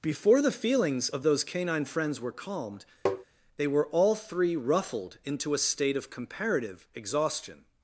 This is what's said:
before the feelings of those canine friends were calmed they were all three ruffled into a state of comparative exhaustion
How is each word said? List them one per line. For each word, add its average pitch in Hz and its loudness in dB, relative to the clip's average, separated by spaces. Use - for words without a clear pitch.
before 202 6
the 285 4
feelings 180 2
of 131 -4
those 147 4
canine 170 -2
friends 151 -4
were 120 -4
calmed 113 -8
they 147 -2
were 147 2
all 190 4
three 175 0
ruffled 127 0
into 143 -2
a - -2
state 139 0
of - -6
comparative 123 -4
exhaustion 117 -4